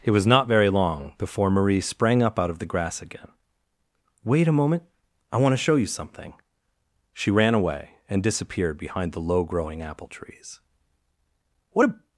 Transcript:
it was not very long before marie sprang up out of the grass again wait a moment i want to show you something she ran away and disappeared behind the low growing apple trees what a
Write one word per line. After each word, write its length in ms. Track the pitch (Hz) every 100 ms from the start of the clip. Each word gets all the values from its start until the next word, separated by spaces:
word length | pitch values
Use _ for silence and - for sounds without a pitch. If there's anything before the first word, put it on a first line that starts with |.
it 80 | -
was 140 | 104
not 220 | 98 131 123
very 220 | 110 101
long 440 | 98 90 73 71 -
before 320 | 95 - 98
marie 300 | 98 98 95
sprang 420 | - - 113 123
up 160 | 113 101
out 100 | 87
of 80 | 82
the 80 |
grass 380 | 85 90 85 -
again 240 | 76 - - _ _ _ _ _ _ _ _ _
wait 240 | 110 147 165
a 120 | 147
moment 220 | 147 170 _ _ _ _ _
i 60 | 117
want 160 | 135
to 100 | 131
show 120 | -
you 100 | 151
something 480 | 101 - - - 78 - _ _ _ _ _ _ _
she 160 | - -
ran 240 | 104 110
away 380 | 113 87 71 73 _ _
and 140 | 98
disappeared 560 | 107 - - - 85 76
behind 340 | 76 92 87
the 140 | 85 82
low 160 | 90
growing 400 | 82 87 78 80
apple 240 | 78 78 -
trees 520 | - - - - - _ _ _ _ _ _ _ _ _ _ _
what 160 | 208
a 160 | 254 - _